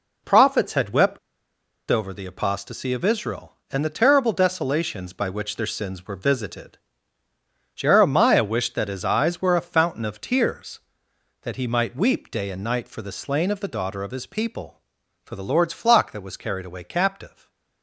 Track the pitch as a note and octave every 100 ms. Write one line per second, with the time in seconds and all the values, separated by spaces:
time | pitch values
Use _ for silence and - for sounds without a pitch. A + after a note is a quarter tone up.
0 | _ _ - G#3 C4+ - - C#3+ G2+ A#2+
1 | G3 - _ _ _ _ _ _ - A2+
2 | G2 F#2+ F#2 - G2+ G2 - - B2+ B2
3 | F3 A3+ A#2+ F#2+ - _ _ C3+ D3+ -
4 | B3 C#4+ A#3 F#3 F#3 - C3 D3+ E3+ G2+
5 | F2+ - G2 G2+ G2+ - A2 - G2 F#2
6 | - F#2+ C#3 C3 G2+ - - _ _ _
7 | _ _ _ _ _ _ _ - C3+ G3+
8 | F3 C#3 A#3+ F#3 G#2 A2+ - - G#2 G2
9 | G2+ G#2+ D3+ F3 F#3 F3 F3 D#3+ E3 -
10 | A2 - - C4 F#3 - - - _ _
11 | _ _ _ _ B2 A2+ B2 A#2+ A#2 B2
12 | B3 G#3+ - A2+ G2+ F#2 A2 B2 - -
13 | G2 - - C#3+ F3+ G#3 F#3 A2+ F#2+ G2
14 | G2 B2+ - - A3+ - D#2 _ _ _
15 | _ _ _ G2 F#2+ D3+ E3+ - A3+ A3+
16 | - G#2+ F#2+ - A#2 F#2+ F2+ F2+ F2 F3
17 | G3 F#3+ E2+ _ _ _ _ _